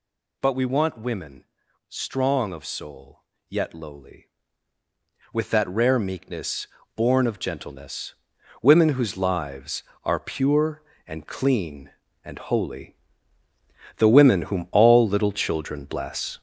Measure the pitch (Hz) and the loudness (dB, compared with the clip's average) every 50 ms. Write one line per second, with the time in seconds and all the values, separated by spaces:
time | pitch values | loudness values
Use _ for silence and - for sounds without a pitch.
0 | _ _ _ _ _ _ _ _ - 135 123 131 131 123 127 143 156 160 - 113 | _ _ _ _ _ _ _ _ -2 0 0 0 -2 0 2 0 0 0 -2 -6
1 | 107 123 117 98 80 73 67 64 _ _ _ _ _ _ _ _ _ _ - - | -6 -4 -4 -4 -6 -12 -16 -20 _ _ _ _ _ _ _ _ _ _ -12 -12
2 | - - - 135 131 135 139 135 113 98 87 80 - - - - 82 76 71 67 | -12 -6 -2 0 0 2 2 0 0 -2 -6 -8 -10 -12 -12 -10 -10 -12 -14 -16
3 | 67 67 - _ _ _ _ _ _ _ 95 101 95 - - 80 80 76 71 71 | -18 -20 -20 _ _ _ _ _ _ _ -4 -4 -4 -4 -6 -12 -12 -12 -12 -14
4 | 65 67 71 - _ _ _ _ _ _ _ _ _ _ _ _ _ _ _ _ | -18 -18 -20 -20 _ _ _ _ _ _ _ _ _ _ _ _ _ _ _ _
5 | _ _ _ _ _ _ - 113 107 - - 107 104 90 92 107 120 127 131 123 | _ _ _ _ _ _ -4 -4 -2 0 0 0 0 0 0 0 2 2 2 0
6 | 101 92 95 90 - - 90 82 73 - - - - _ _ _ _ _ _ - | 0 -2 -4 -6 -8 -10 -10 -8 -6 -8 -8 -10 -10 _ _ _ _ _ _ -2
7 | 113 123 127 131 127 120 107 - - 95 82 78 - 78 69 69 69 - - - | 0 2 2 2 2 0 -2 -4 -6 -6 -6 -6 -10 -14 -14 -14 -14 -12 -12 -12
8 | - - _ _ _ _ _ _ _ - - - - 127 156 175 165 156 139 123 | -12 -14 _ _ _ _ _ _ _ -20 -20 2 4 6 6 6 6 4 2 0
9 | 123 98 - 95 95 92 92 85 73 69 69 69 69 73 - - _ _ _ _ | -2 -4 -2 -2 0 0 0 -2 -4 -6 -10 -12 -12 -12 -12 -12 _ _ _ _
10 | _ 85 85 82 - - - - 131 139 147 151 151 156 151 - _ _ _ _ | _ -2 -2 -2 -2 -10 -4 -2 0 2 2 2 0 -2 -4 -10 _ _ _ _
11 | _ - 82 80 76 - - - 131 139 135 110 87 80 71 71 67 - _ _ | _ -10 -10 -10 -10 -12 -8 -2 0 2 2 2 -2 -6 -10 -14 -16 -18 _ _
12 | _ _ _ _ _ 78 73 - - - 131 113 95 73 65 67 - - _ _ | _ _ _ _ _ -14 -12 -12 -4 -2 0 0 0 -2 -6 -10 -12 -16 _ _
13 | _ _ _ _ _ _ _ _ _ _ _ _ _ _ _ _ - - - - | _ _ _ _ _ _ _ _ _ _ _ _ _ _ _ _ -20 -20 -2 2
14 | 113 110 113 143 147 131 101 87 80 - 104 90 87 - - 98 113 120 117 123 | 4 8 8 10 8 8 6 4 0 -2 -4 -6 -6 0 4 6 8 8 8 6
15 | 117 101 98 101 104 104 98 - - - 85 80 78 - 78 73 69 69 - 69 | 4 4 2 0 0 0 -2 -2 -4 -2 -2 -4 -4 -6 -10 -10 -8 -8 -6 -6
16 | 69 69 - - - - - - | -6 -6 -8 -10 -10 -10 -12 -12